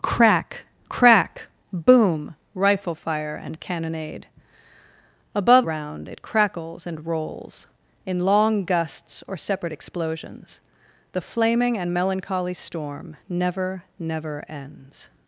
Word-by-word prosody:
Crack! - - +3 0.3
Crack! 235 -5 +6 0.3
Boom! 180 -5 +5 0.2
rifle 195 -2 +2
fire 155 -1 -4
and 160 - -10
cannonade. 165 -3 -6 1.1
Above 245 +5 +6
around, 155 -9 -3
it - - -14
crackles 175 -6 -1
and 160 -2 -8
rolls, 160 -2 -6 0.4
in 180 -1 -2
long 210 0 +4
gusts 170 -4 -2
or 195 - -7
separate 185 -2 -2
explosions. 160 +2 -6 0.5
The - - -2
flaming 235 0 +1
and 175 -1 -3
melancholy 185 0 -1
storm 155 -1 -7
never, 180 +1 -2
never 160 -3 -5
ends. 140 -2 -13
175 Hz, 105 wpm, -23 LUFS, 160-195 Hz, 1.1 s, Crack